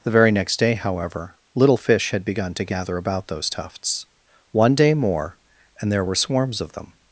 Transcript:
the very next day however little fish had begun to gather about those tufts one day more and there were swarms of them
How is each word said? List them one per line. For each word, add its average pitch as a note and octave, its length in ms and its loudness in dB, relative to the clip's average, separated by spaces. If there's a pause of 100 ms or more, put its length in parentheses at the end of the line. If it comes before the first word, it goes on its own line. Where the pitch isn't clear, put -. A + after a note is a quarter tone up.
the A#2+ 80 -2
very A2+ 200 6
next G2+ 260 -2
day A#2 160 2
however F2 640 -6 (180)
little C3 240 4
fish - 340 0
had F#2+ 140 -4
begun G2 300 -4
to - 80 -4
gather F#2 340 -4
about F#2 300 -4
those D#2+ 220 -6
tufts - 580 -8 (440)
one A2+ 220 4
day D3+ 200 4
more F2 440 -2 (420)
and G2+ 120 0
there G2+ 120 2
were F#2 140 -2
swarms C3 440 -2
of E2 140 -8
them - 200 -14 (180)